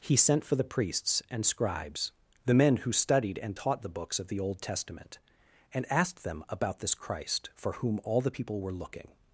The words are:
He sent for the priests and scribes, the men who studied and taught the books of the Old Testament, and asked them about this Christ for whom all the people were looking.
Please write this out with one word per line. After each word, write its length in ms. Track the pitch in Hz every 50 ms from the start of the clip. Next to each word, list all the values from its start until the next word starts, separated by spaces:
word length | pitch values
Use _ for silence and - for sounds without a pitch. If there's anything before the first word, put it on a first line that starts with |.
| -
He 120 | - 143
sent 280 | - - - 147 160 -
for 120 | - 147
the 80 | 131 127
priests 580 | - - - 110 85 - - - - - - - _
and 160 | 123 113 107
scribes, 640 | - - - 120 98 85 80 80 73 76 - - - _ _ _ _ _ _ _
the 80 | 127 123
men 240 | 127 143 147 127
who 140 | - - 123
studied 460 | 110 - - - 139 139 110 98 92
and 200 | - - 107 95
taught 260 | - - 135 139 -
the 160 | - 95 82
books 220 | 87 82 - - -
of 80 | 90
the 120 | 92 104 98
Old 220 | 95 98 98 95
Testament, 560 | - - 98 - - - 87 76 - - - - _ _ _ _ _ _ _ _ _ _ -
and 180 | 131 127 -
asked 320 | 139 156 180 175 - - -
them 200 | 92 82 78 - -
about 300 | 95 90 - 101 92 _
this 140 | - 92 -
Christ 560 | - - - - 80 - - - - - - _
for 160 | - - - 92
whom 260 | - - 120 107 101 -
all 180 | 110 110 123
the 100 | 127 135
people 300 | - - 117 - 107 101
were 140 | 95 95 92
looking. 420 | 90 92 - - - - - - _ _ _